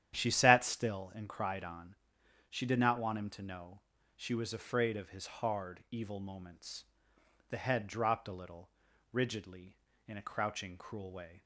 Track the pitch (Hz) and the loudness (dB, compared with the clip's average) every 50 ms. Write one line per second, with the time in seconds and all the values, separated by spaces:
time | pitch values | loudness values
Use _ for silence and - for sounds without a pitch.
0 | _ _ - - - 117 - - - 127 123 - - - - - 127 113 101 95 | _ _ -6 0 0 2 4 8 12 12 12 10 8 -2 -2 0 -2 -2 -2 -4
1 | 95 92 - 107 107 101 - - 107 95 95 98 92 87 85 85 85 87 101 _ | -8 -10 -10 -10 -10 -10 -4 -4 -2 -2 -2 -4 -6 -8 -8 -10 -14 -16 -18 _
2 | _ _ _ _ _ _ _ _ _ _ - - 127 120 131 120 123 120 120 123 | _ _ _ _ _ _ _ _ _ _ -6 -4 0 2 4 6 6 6 6 4
3 | 117 110 110 107 104 101 - - 98 98 92 90 87 87 95 98 _ _ _ _ | 0 0 0 -2 -4 -6 -6 -8 -10 -8 -8 -10 -10 -12 -16 -20 _ _ _ _
4 | _ _ _ - - - 123 117 117 - 113 107 - - - 123 120 113 107 104 | _ _ _ -12 -4 -2 -2 -2 -2 -4 -4 -8 -6 0 4 4 4 4 2 -4
5 | 95 - - 95 - - - - - 113 107 101 95 90 90 - - _ - 117 | -8 -10 -12 -12 -12 -12 -6 -2 0 0 0 0 -4 -8 -10 -14 -12 _ -6 -6
6 | 110 98 104 98 98 98 95 95 90 87 85 80 - - - - - _ _ _ | -4 -4 -6 -6 -6 -8 -8 -10 -12 -14 -16 -14 -12 -12 -12 -12 -14 _ _ _
7 | _ _ _ _ _ _ _ _ _ _ - - - 127 131 120 107 98 - 113 | _ _ _ _ _ _ _ _ _ _ -8 -4 0 0 0 0 0 -4 -2 2
8 | 113 110 113 - - - 92 90 90 87 85 85 - _ _ _ _ _ _ _ | 2 2 2 2 0 -10 -10 -8 -10 -12 -14 -16 -18 _ _ _ _ _ _ _
9 | _ _ - 123 127 117 110 107 95 95 92 92 90 95 - _ _ _ _ _ | _ _ 0 0 0 0 -2 -6 -8 -10 -16 -16 -16 -18 -20 _ _ _ _ _
10 | _ - 107 101 - - - - 107 107 104 - 104 95 90 82 - - 117 104 | _ -12 -12 -10 -10 -6 -2 0 0 0 -2 -4 -8 -8 -12 -14 -12 -12 -10 -10
11 | 98 92 92 92 87 82 87 101 _ | -10 -10 -10 -12 -12 -14 -18 -20 _